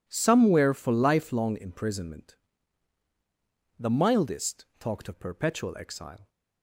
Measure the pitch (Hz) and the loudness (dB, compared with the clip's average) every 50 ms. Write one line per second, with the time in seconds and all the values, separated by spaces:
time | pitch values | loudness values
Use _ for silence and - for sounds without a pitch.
0 | _ _ - - - 226 233 247 240 214 175 156 143 139 135 - - 131 120 117 | _ _ -8 -2 2 4 6 6 6 6 6 6 4 4 0 -2 -2 0 0 2
1 | 127 139 156 160 - - 127 117 113 113 107 - - 92 90 - 117 110 101 98 | 2 2 2 2 -2 -2 -4 -2 -2 -2 -4 -6 -10 -14 -10 -6 -6 -6 -6 -6
2 | 87 82 78 76 _ - _ _ _ _ _ _ _ _ _ _ _ _ _ _ | -10 -10 -12 -16 _ -20 _ _ _ _ _ _ _ _ _ _ _ _ _ _
3 | _ _ _ _ _ _ _ _ _ _ _ _ _ _ _ _ 117 113 117 135 | _ _ _ _ _ _ _ _ _ _ _ _ _ _ _ _ -2 0 2 2
4 | 170 220 254 226 160 117 80 69 - - - - - _ _ _ - 113 107 - | 2 2 2 2 0 -2 -4 -8 -8 -10 -10 -10 -20 _ _ _ -8 -8 -8 -6
5 | - - 95 _ - 92 90 _ - 165 160 - - 92 - - 87 - - - | -10 -16 -16 _ -12 -12 -8 _ -6 -6 -4 -6 -10 -8 -10 -12 -14 -14 -14 -14
6 | - 73 78 - 101 _ _ _ _ _ _ _ | -14 -16 -18 -20 -20 _ _ _ _ _ _ _